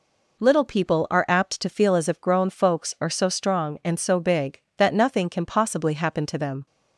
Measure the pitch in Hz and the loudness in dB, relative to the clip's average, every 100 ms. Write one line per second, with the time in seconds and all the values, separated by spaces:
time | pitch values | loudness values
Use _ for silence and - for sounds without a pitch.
0 | _ _ _ _ 233 294 269 208 175 160 | _ _ _ _ 4 4 2 -2 0 0
1 | - 180 - 180 196 - 180 - 208 175 | 2 0 2 0 0 -6 -6 0 2 2
2 | 160 160 - 185 185 - 190 165 - - | 0 -2 0 0 0 2 0 2 -6 -6
3 | 160 - 185 - 202 185 151 147 175 170 | -6 -2 -2 -2 -2 -2 -4 -6 -6 -4
4 | - 180 170 170 139 - _ - 202 202 | 0 0 2 0 -2 -10 _ 0 0 2
5 | 254 220 175 - 175 214 220 175 160 151 | 0 0 -4 -4 -2 -2 -2 -2 -2 -2
6 | 160 - 151 151 143 135 139 _ _ | -4 -4 -6 -4 -6 -8 -12 _ _